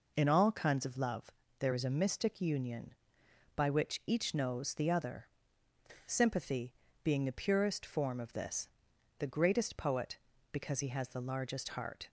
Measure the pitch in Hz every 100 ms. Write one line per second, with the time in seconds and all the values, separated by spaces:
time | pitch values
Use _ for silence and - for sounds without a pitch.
0 | _ - 143 160 214 - 160 139 131 127
1 | 131 113 - _ _ _ 135 123 127 139
2 | 196 - 220 - 175 143 123 117 120 -
3 | _ _ _ _ _ - 143 143 - -
4 | - 226 - 156 127 123 143 - 156 175
5 | 127 107 - _ _ _ _ _ - -
6 | - - 240 180 - 131 123 _ _ _
7 | 160 139 135 - - 196 202 - - -
8 | 139 123 117 104 92 - - _ _ _
9 | _ _ 139 151 175 202 208 - 151 127
10 | - - _ _ _ 139 - 135 139 135
11 | 127 127 127 131 131 135 - - - -
12 | -